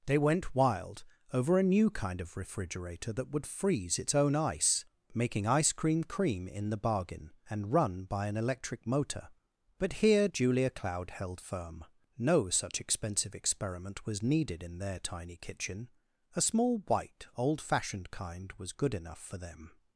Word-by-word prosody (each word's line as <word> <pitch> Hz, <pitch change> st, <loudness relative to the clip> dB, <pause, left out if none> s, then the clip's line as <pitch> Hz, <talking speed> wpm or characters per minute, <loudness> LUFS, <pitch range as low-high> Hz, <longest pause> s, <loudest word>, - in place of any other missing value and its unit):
They 140 Hz, +1 st, +5 dB
went 150 Hz, +2 st, +2 dB
wild 130 Hz, -8 st, +2 dB, 0.3 s
over 130 Hz, +9 st, +4 dB
a 190 Hz, -, +5 dB
new 200 Hz, +4 st, +6 dB
kind 95 Hz, -, -6 dB
of 85 Hz, +1 st, -11 dB
refrigerator 90 Hz, +1 st, -7 dB
that 130 Hz, +3 st, -5 dB
would 150 Hz, -1 st, -3 dB
freeze 105 Hz, -, 0 dB
its -, -, +1 dB
own 145 Hz, 0 st, +5 dB
ice, 155 Hz, -1 st, +4 dB, 0.3 s
making 115 Hz, -2 st, -1 dB
ice 145 Hz, +5 st, +6 dB
cream 160 Hz, 0 st, +1 dB
cream 135 Hz, -, -2 dB
in 105 Hz, +2 st, -6 dB
the 110 Hz, -, -2 dB
bargain, 100 Hz, -7 st, -3 dB, 0.2 s
and 105 Hz, 0 st, -5 dB
run 95 Hz, -, +2 dB
by 100 Hz, +1 st, -3 dB
an 105 Hz, +1 st, -4 dB
electric 125 Hz, 0 st, -3 dB
motor; 135 Hz, +2 st, -1 dB, 0.5 s
but 190 Hz, +1 st, -3 dB
here 210 Hz, -1 st, +7 dB
Julia 130 Hz, -7 st, +2 dB
Cloud 90 Hz, -5 st, -6 dB
held 90 Hz, -3 st, -9 dB
firm. 85 Hz, -4 st, -9 dB, 0.3 s
No -, -, +3 dB
such -, -, +2 dB
expensive 105 Hz, -4 st, 0 dB
experiment 95 Hz, 0 st, -3 dB
was 110 Hz, -1 st, -4 dB
needed 135 Hz, -, +1 dB
in 85 Hz, 0 st, -12 dB
their 95 Hz, -1 st, -6 dB
tiny 85 Hz, 0 st, -8 dB
kitchen. 100 Hz, +6 st, -8 dB, 0.4 s
A 175 Hz, -, -2 dB
small 235 Hz, +5 st, +4 dB
white, 115 Hz, -, -3 dB
old 140 Hz, +5 st, +1 dB
fashioned 95 Hz, -8 st, -2 dB
kind 95 Hz, +1 st, -11 dB
was 90 Hz, -1 st, -9 dB
good 140 Hz, +8 st, -1 dB
enough 85 Hz, -5 st, -8 dB
for 100 Hz, -, -11 dB
them. 80 Hz, -3 st, -16 dB
110 Hz, 165 wpm, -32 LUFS, 90-145 Hz, 0.5 s, here